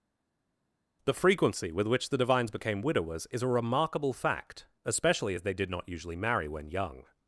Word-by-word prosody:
The - - +3
frequency - - +3
with 105 +5 0
which 125 +1 +1
the 140 - +1
Divines 125 -2 +3
became 105 -2 -3
widowers 80 - -1
is 125 0 -4
a - - +1
remarkable 130 +4 +1
fact, 110 - -3 0.2
especially 95 - +2
as 90 - -5
they 100 -2 -1
did 95 0 -3
not 90 +2 -6
usually 85 -1 -9
marry 110 -6 0
when 75 0 -9
young. 85 -8 -5
105 Hz, 175 wpm, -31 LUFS, 85-125 Hz, 0.2 s, The